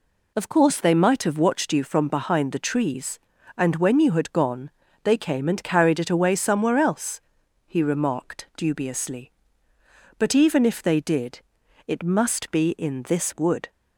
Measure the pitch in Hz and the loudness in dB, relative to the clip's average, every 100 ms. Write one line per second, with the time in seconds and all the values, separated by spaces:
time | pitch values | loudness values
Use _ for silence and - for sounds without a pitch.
0 | _ _ _ - - 320 285 - 175 165 | _ _ _ -8 0 4 4 4 2 4
1 | 196 269 - 151 165 - - 151 131 160 | 4 2 -2 2 0 0 -2 -2 0 -2
2 | 147 147 - 170 135 139 - 247 208 131 | 0 -4 -2 0 0 -4 -4 -2 -2 -4
3 | - - _ _ - - 180 165 180 269 | -10 -14 _ _ -20 -2 0 2 2 4
4 | 302 165 156 170 131 123 139 _ _ _ | 4 2 -2 -2 -2 -4 -12 _ _ _
5 | - 220 - 135 143 175 - 180 165 160 | -2 0 0 -2 -2 -4 0 2 4 2
6 | 165 175 180 190 - 202 226 247 302 - | 0 0 2 0 0 0 0 2 0 -2
7 | - - _ _ _ _ _ 170 147 143 | -10 -14 _ _ _ _ _ -2 0 0
8 | 147 123 _ - - - 160 143 131 127 | -2 -4 _ -20 -18 -6 -6 -4 -6 -8
9 | - 127 123 _ _ _ _ _ _ _ | -8 -12 -16 _ _ _ _ _ _ _
10 | _ _ 220 269 311 294 233 - 180 156 | _ _ 0 4 4 4 2 0 0 0
11 | - 151 123 - _ _ _ _ - 156 | 0 -4 -4 -14 _ _ _ _ -8 -4
12 | 170 196 233 - - 160 160 - 156 131 | 0 0 0 -4 -4 -2 0 -2 -6 -6
13 | 123 170 - - 165 160 - _ _ | -4 -4 -4 -4 -2 -2 -6 _ _